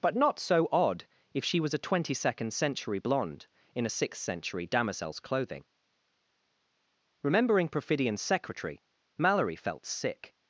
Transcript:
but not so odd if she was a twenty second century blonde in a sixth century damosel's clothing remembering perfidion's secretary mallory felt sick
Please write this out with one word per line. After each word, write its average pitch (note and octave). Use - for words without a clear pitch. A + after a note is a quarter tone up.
but E3
not C#4
so E3
odd A2
if C#3
she -
was D#3
a D3
twenty E3
second A#2
century B2+
blonde G2+
in A#2+
a A2
sixth -
century F2+
damosel's G2
clothing B2
remembering F#3+
perfidion's C#3
secretary -
mallory D#3
felt E2
sick -